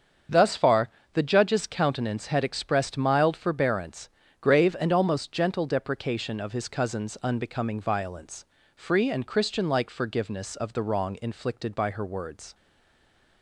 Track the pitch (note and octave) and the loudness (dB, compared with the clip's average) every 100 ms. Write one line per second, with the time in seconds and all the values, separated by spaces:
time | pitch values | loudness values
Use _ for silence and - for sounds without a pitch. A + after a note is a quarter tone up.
0 | _ _ - E3 G#3 - C#3+ A2 A#2 _ | _ _ 2 4 4 4 6 6 2 _
1 | _ - D3 G3 G#3 A3 - - D3+ C3+ | _ -4 4 4 4 0 -2 0 0 0
2 | A#2 G#2+ - D3 C3 - - C#3 C3 - | -4 -4 -2 0 0 -6 0 0 0 -2
3 | C3+ C#3+ D#3 D#3+ F3 D3 C3+ G#2 E2 - | 2 4 4 2 -4 0 0 0 -4 -14
4 | - _ _ _ C3+ C#3+ E3+ F3 D#3+ F3 | -20 _ _ _ 4 6 6 2 2 2
5 | F#3+ D3 - - E3+ - D3+ C3+ - C#3 | 2 0 -2 -2 0 0 -2 -2 -2 -6
6 | C#3 A#2 - A2 G#2 A#2+ - - A#2+ A2+ | -4 -4 -4 -6 -4 -6 -6 -2 -2 -2
7 | G#2+ - B2+ A#2+ A#2+ - A#2 G#2+ A2 G2+ | -6 -6 -4 -2 -4 -4 -4 -4 -2 -2
8 | F#2 F2 D2+ - - _ _ _ - F3+ | -4 -10 -16 -20 -20 _ _ _ 0 0
9 | B3+ C3+ B2 G#3+ G#3 - F3 C3 A#2+ - | 2 -2 -2 -2 0 -2 0 0 0 -4
10 | A#2 A#2 G#2+ G2 F#2+ - A2+ A#2 G#2+ G#2 | -2 -2 -4 -6 -8 -6 -4 -4 -2 0
11 | F#2+ G2 A#2 - B2+ - A#2 G#2 G#2 G2+ | -2 -4 -8 -6 -6 -4 -6 -2 -4 -2
12 | G2 F#2+ E2 D2+ - - _ _ _ _ | -6 -6 -8 -12 -20 -20 _ _ _ _
13 | _ _ _ _ | _ _ _ _